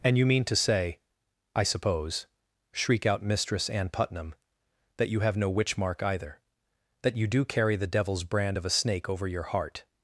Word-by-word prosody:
"And 125 0 +5
you 130 - +6
mean 130 -1 +5
to 110 - -1
say, 95 -5 +3 0.6
I - - +4
suppose," 80 +1 -1 0.5
shriek 120 -5 +1
out 100 - +3
Mistress 105 -2 0
Ann 95 -3 -2
Putnam, 80 -2 -4 0.6
"that - - +1
you 110 0 0
have 110 -1 +1
no 100 -2 +1
witch 110 +3 0
mark 95 -2 -2
either; 95 -2 -3 0.6
that 125 -2 +1
you 110 0 +1
do 130 +6 +2
carry 110 -4 +2
the 100 0 -3
devil's 95 -1 0
brand 100 +2 -1
of 95 -2 -4
a - - -2
snake 95 -3 +2
over 95 0 -3
your 90 -2 -5
heart?" - - -4
100 Hz, 190 wpm, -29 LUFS, 95-110 Hz, 0.6 s, you